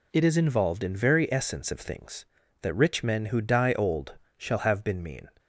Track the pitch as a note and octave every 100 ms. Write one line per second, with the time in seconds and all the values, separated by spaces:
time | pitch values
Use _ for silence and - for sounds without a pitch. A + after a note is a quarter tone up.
0 | _ D#3+ E3 D#3+ D#3+ A#2 F#2 F2+ F#2+ F#2+
1 | A#2+ D#3+ D#3+ C3 - D2 - C2+ - -
2 | - - - _ _ _ - E2 E3 -
3 | A#2 A2 G#2+ A#2 A2 A#2+ B2+ - G2+ D#2
4 | C2+ - _ _ - A2 A2 G2+ G#2+ F2+
5 | E2+ B1+ - _